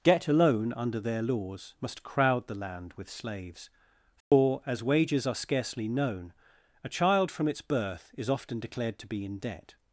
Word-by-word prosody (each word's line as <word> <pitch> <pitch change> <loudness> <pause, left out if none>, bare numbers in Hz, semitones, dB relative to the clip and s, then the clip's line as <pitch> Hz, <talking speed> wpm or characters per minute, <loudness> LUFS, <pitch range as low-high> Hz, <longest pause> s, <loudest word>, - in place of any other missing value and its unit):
Get 175 0 +6
alone 145 -7 +5
under 120 -1 -3
their 115 0 -2
laws 100 -6 -4
must - - -7
crowd 130 -2 +2
the 105 - -7
land 90 -3 -9
with 95 0 -13
slaves, 95 -7 -10 0.5
for, 135 -1 +4
as 125 -4 -3
wages 140 0 +3
are 125 - 0
scarcely 120 -5 -2
known, 115 -9 -2 0.5
a - - -6
child 190 +1 +4
from 155 -1 0
its 150 - -4
birth 100 - -3
is - - -6
often 125 -4 -2
declared 115 -2 -5
to - - -13
be 105 -3 -5
in 100 0 -8
debt. - - -9
120 Hz, 175 wpm, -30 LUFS, 100-140 Hz, 0.5 s, Get